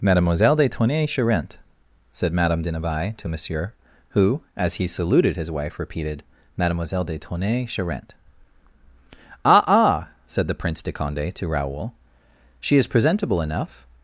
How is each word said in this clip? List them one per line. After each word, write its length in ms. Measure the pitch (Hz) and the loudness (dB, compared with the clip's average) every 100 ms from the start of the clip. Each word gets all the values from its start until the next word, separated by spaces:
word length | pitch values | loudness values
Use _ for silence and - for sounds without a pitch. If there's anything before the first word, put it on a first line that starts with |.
"Mademoiselle 520 | 98 92 87 85 113 | 4 4 4 4 4
de 120 | 151 135 | 4 2
Tonnay 380 | - 120 156 | 2 0 0
Charente," 520 | 151 - 117 101 - - _ _ _ _ _ | -2 0 0 0 -2 -16 _ _ _ _ _
said 220 | - 87 | -4 -2
Madame 300 | 87 85 82 | 2 2 0
de 80 | 82 | -2
Navailles 440 | 82 82 78 92 110 | -4 -2 -2 -4 -6
to 120 | 82 | -6
Monsieur, 460 | 80 - 78 95 _ _ _ _ | -6 -4 -4 -6 _ _ _ _
who, 300 | 104 95 143 _ - | 2 2 0 _ -4
as 200 | 90 - | -4 -2
he 120 | 90 | -4
saluted 480 | - 85 139 104 85 | -2 2 2 2 -2
his 160 | 82 | -4
wife, 260 | 78 73 - | -4 -6 -8
repeated 460 | 78 85 76 76 - _ _ - | -8 -6 -6 -8 -12 _ _ -2
"Mademoiselle 480 | 87 85 82 92 | 0 0 -2 -4
de 160 | 85 78 | -4 -6
Tonnay 460 | - 87 98 123 120 | -6 -4 -2 -2 -4
Charente." 500 | - 87 69 - - _ _ - _ _ _ - - _ - - - | -4 -4 -6 -10 -20 _ _ -20 _ _ _ -20 -20 _ -20 -20 -2
"Ah! 180 | 135 190 - | 4 4 6
ah!" 400 | 214 202 82 85 _ - | 4 4 2 -4 _ -6
said 220 | - 82 | -4 -2
the 80 | 87 | -2
Prince 260 | 87 80 | -4 -4
de 120 | - | -6
Conde 420 | - 73 73 76 - | -4 -4 -2 -4 -4
to 140 | 85 | -4
Raoul, 460 | 76 69 69 110 _ _ _ _ _ _ _ | -2 -2 -6 -10 _ _ _ _ _ _ _
"she 160 | - 143 | 2 2
is 100 | 120 | 4
presentable 540 | 120 131 202 - 90 | 2 2 2 0 0
enough." 440 | 78 80 160 - - - | 0 -2 -6 -12 -20 -20